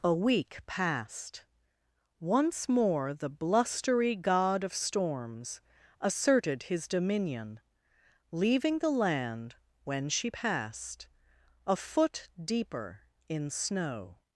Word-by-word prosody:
A 175 -1 +5
week 205 - +1
passed. - - -3 0.7
Once 260 - +2
more 185 - +3
the 145 0 -6
blustery 235 - +2
god 190 +1 +2
of 190 - -4
storms 125 - -3 0.4
asserted 200 - +3
his 175 -5 -4
dominion, 175 - -2 0.7
leaving 255 - +3
the 320 -1 +2
land, 130 - 0 0.3
when 140 0 -3
she 235 +10 +1
passed, 110 - -4 0.6
a 195 - +3
foot 315 +11 0
deeper 120 - -4 0.3
in 155 -2 -4
snow. 130 - -3
175 Hz, 100 wpm, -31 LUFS, -, 0.7 s, A